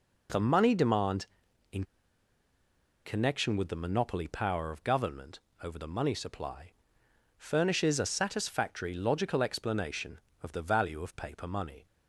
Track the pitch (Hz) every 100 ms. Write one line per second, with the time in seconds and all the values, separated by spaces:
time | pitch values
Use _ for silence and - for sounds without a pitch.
0 | _ _ - 101 110 170 233 208 127 107
1 | 98 95 - _ _ _ _ 98 95 _
2 | _ _ _ _ _ _ _ _ _ _
3 | - 107 123 143 - 101 92 82 85 104
4 | 120 90 80 - 104 90 80 78 - 131
5 | 104 69 67 - _ _ 87 80 78 92
6 | 143 107 - - 73 65 82 _ _ _
7 | _ _ _ _ - 151 180 175 160 143
8 | - - 196 214 - - 101 - 90 90
9 | 104 151 190 143 123 - 117 107 80 -
10 | - 71 _ _ - 90 82 110 92 78
11 | 87 - - 78 87 98 85 - _ _